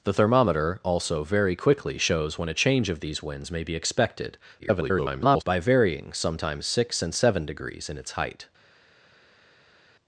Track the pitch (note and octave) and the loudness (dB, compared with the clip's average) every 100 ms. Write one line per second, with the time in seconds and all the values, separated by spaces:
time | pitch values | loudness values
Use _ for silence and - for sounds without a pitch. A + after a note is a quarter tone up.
0 | - G2 G#2+ B2+ A2 D2+ D#2 F#2 F#2 F2 | 0 2 4 6 4 2 0 -2 -2 -2
1 | - D#2+ D2+ G2+ G2 F2+ C3+ - - C2+ | 0 -4 0 0 0 2 2 2 -2 -4
2 | - E2 D#2 - E2 D#2+ C3 C3+ G2 D#2+ | 0 0 0 -4 -6 0 2 2 0 -2
3 | D#2 D2 D2+ C#2+ D#2 E2+ E2 D#2+ - - | -6 -6 -8 -10 -6 -6 -4 -4 -2 0
4 | A2+ - - - - - - F#2 D2 F#2 | 0 0 -10 -10 -20 -10 -2 0 2 2
5 | C2+ C2+ B2+ C3+ - F2+ F2+ C3 G#2 C#2+ | 0 0 2 4 2 0 4 4 4 0
6 | - - F2+ D#2+ D#2+ D2 - - A#2+ - | -8 -4 -4 -2 -4 -4 -2 0 0 -2
7 | E2+ - B2 F#2 D2+ D2+ B1+ D#2+ - C#2+ | -2 2 2 2 -4 -8 -10 -10 -12 -10
8 | B1+ - D2 - - _ _ _ _ _ | -10 -6 -6 -8 -20 _ _ _ _ _
9 | _ _ _ _ _ _ _ _ _ _ | _ _ _ _ _ _ _ _ _ _